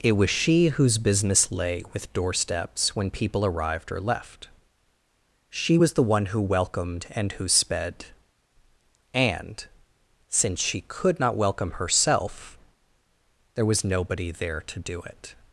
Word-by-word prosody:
It 115 Hz, -3 st, +5 dB
was 100 Hz, -2 st, +3 dB
she 165 Hz, +1 st, +4 dB
whose 135 Hz, -6 st, +3 dB
business 100 Hz, -3 st, +4 dB
lay 85 Hz, 0 st, -4 dB
with -, -, -9 dB
doorsteps 90 Hz, 0 st, -1 dB
when 100 Hz, -4 st, -3 dB
people 105 Hz, -1 st, -2 dB
arrived 80 Hz, -3 st, -4 dB
or -, -, -6 dB
left, -, -, -6 dB, 1.0 s
she 165 Hz, -, +2 dB
was 165 Hz, -2 st, +5 dB
the 145 Hz, -, +4 dB
one 105 Hz, -3 st, +1 dB
who 105 Hz, +3 st, -3 dB
welcomed 90 Hz, -2 st, -3 dB
and 100 Hz, -4 st, -4 dB
who 95 Hz, -2 st, -8 dB
sped, -, -, +2 dB, 1.1 s
and, 110 Hz, -5 st, -1 dB, 0.6 s
since -, -, +2 dB
she -, -, -1 dB
could 180 Hz, -4 st, -1 dB
not 125 Hz, -4 st, +1 dB
welcome 100 Hz, -2 st, -2 dB
herself, -, -, +1 dB, 1.0 s
there 115 Hz, -, 0 dB
was 110 Hz, -1 st, +2 dB
nobody 90 Hz, -2 st, -3 dB
there 80 Hz, -2 st, -6 dB
to -, -, -10 dB
do 85 Hz, 0 st, -9 dB
it. -, -, -17 dB
100 Hz, 140 wpm, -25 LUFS, 90-110 Hz, 1.1 s, It